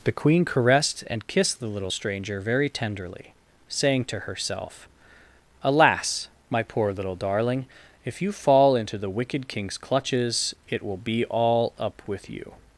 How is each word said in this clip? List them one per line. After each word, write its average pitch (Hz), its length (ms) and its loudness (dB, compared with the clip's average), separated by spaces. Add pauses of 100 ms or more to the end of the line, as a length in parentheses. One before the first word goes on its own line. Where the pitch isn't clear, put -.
The - 80 2
queen 165 340 4
caressed 131 640 2
and 113 200 -6
kissed - 320 0
the 113 100 -8
little 98 220 -6
stranger 98 520 -6
very 127 280 0
tenderly, 98 640 -8 (340)
saying 135 380 0
to 101 160 -8
herself: - 680 -8 (760)
"Alas! 139 680 4 (200)
my 117 140 0
poor 104 300 -2
little 95 240 -6
darling, 117 500 0 (380)
if - 160 -8
you 190 100 -2
fall 139 460 6
into 110 200 -4
the 101 140 -4
wicked 127 380 -4
king's 98 280 -6
clutches, - 800 -2 (140)
it 113 140 -4
will 98 160 -6
be 113 260 0
all 117 540 2
up 107 280 -6
with 98 240 -8
you." - 280 -14 (180)